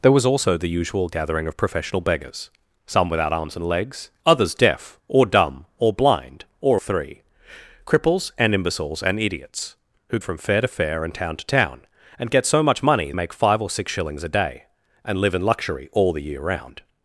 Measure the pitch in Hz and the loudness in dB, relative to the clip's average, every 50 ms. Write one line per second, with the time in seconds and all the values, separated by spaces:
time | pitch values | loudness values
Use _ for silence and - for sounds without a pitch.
0 | - 131 139 139 120 127 135 139 - - 90 82 90 85 85 87 87 - - 98 | 6 6 6 6 4 2 0 2 2 0 0 0 -2 -2 -2 -2 -4 -2 -2 -4
1 | 92 85 - 82 78 78 80 80 80 80 - - - 95 - 82 78 - - 95 | -4 -4 -4 -6 -4 -2 -2 -2 -4 -6 -4 -4 -4 -2 -2 -6 -6 -4 -6 -2
2 | 85 90 85 73 - - - - - - _ _ _ _ _ _ _ - - 104 | 0 0 -2 -2 -4 -12 -14 -14 -16 -16 _ _ _ _ _ _ _ 0 0 2
3 | 90 85 80 80 80 76 80 80 80 76 - 85 85 85 87 87 104 135 139 - | 2 2 0 -2 0 0 -2 -4 -4 -6 -8 -6 -4 -2 -2 -2 -4 -6 -10 -16
4 | - - _ _ _ 165 165 131 104 85 - - 123 104 71 - - - - _ | -16 -18 _ _ _ 4 4 4 4 0 2 4 4 4 4 0 -8 -20 -20 _
5 | _ - - 135 127 98 107 101 85 73 67 67 - _ _ _ 120 110 101 - | _ 2 4 4 4 6 6 4 4 4 -2 -12 -18 _ _ _ 0 0 2 4
6 | 131 143 113 73 64 65 67 - - _ _ _ - 139 123 92 - - 98 85 | 2 2 2 2 -2 -14 -20 -20 -20 _ _ _ 2 2 2 2 0 -2 -4 -4
7 | 71 - - _ _ _ _ _ _ - - - - - - _ - - - 147 | -4 -6 -14 _ _ _ _ _ _ -20 -20 -20 -20 -20 -20 _ -2 0 0 2
8 | - 160 175 190 - - _ - 120 110 104 98 90 87 - - 80 71 80 - | 4 2 0 0 -2 -6 _ 0 2 2 2 2 0 -2 -4 -4 -6 -6 -6 -2
9 | - 92 98 107 110 104 92 71 64 - _ - - - - _ _ _ _ _ | -2 -2 0 0 -2 -2 -4 -6 -12 -12 _ -12 -12 -12 -14 _ _ _ _ _
10 | _ _ - 110 - - 87 - - - 101 107 120 - - - 82 78 80 80 | _ _ -4 -4 -4 -4 -8 -6 -2 0 2 2 0 -2 -2 -2 -2 -2 -2 -4
11 | 80 82 - - 90 82 80 - - - 139 135 107 73 64 60 _ _ _ _ | -4 -6 -4 -6 -6 -6 -6 -8 -6 -2 0 0 0 0 -4 -14 _ _ _ _
12 | _ - - - 120 113 143 131 123 - - 151 156 147 127 - - 147 147 107 | _ -20 -10 -10 -6 2 2 2 2 4 2 4 4 2 2 2 2 2 2 2
13 | 80 69 69 90 87 - - - - 104 107 110 110 95 - - 98 - - 101 | 0 -4 -4 -6 -6 -6 -2 0 2 2 4 2 0 -6 -6 -6 -6 -6 -4 -4
14 | 85 76 73 73 82 80 - 101 95 73 60 - _ _ _ _ _ _ _ _ | -4 -4 -6 -8 -8 -2 0 0 0 -2 -6 -12 _ _ _ _ _ _ _ _
15 | _ 107 101 95 101 101 87 90 92 107 117 - - - 78 65 69 - _ 104 | _ -4 -2 0 0 0 0 0 2 0 0 0 -2 -6 -6 -8 -8 -4 _ 2
16 | 98 90 80 76 73 76 71 67 71 87 92 76 62 65 - - _ _ _ _ | 2 2 2 -2 -6 -6 -8 -6 -4 -4 -4 -4 -6 -14 -20 -20 _ _ _ _